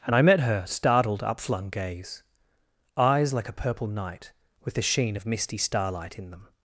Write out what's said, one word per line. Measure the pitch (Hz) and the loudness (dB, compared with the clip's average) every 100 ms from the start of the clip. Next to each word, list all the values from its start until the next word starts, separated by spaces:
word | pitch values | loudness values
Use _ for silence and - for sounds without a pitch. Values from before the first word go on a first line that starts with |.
And | - | 4
I | 120 | 6
met | 160 190 | 8 6
her | 120 104 90 | 4 0 -2
startled | - 131 123 117 101 | 0 4 4 4 -2
upflung | 104 113 - 95 98 | -2 -4 -4 -4 -4
gaze. | 98 92 90 92 - _ _ _ _ _ _ _ - | -6 -6 -8 -12 -18 _ _ _ _ _ _ _ 2
Eyes | 123 143 147 | 4 4 2
like | 127 - | 0 -4
a | |
purple | - 127 113 113 | -4 -4 -2 -4
night | 104 92 87 - _ _ _ | -4 -6 -10 -18 _ _ _
with | - - | -6 -2
the | |
sheen | - - 117 | 0 0 0
of | 101 107 | -2 -4
misty | 110 - 104 | -4 -4 -4
starlight | - 107 95 87 85 - | -2 0 -2 -4 -10 -12
in | 92 | -14
them. | 90 101 _ | -16 -20 _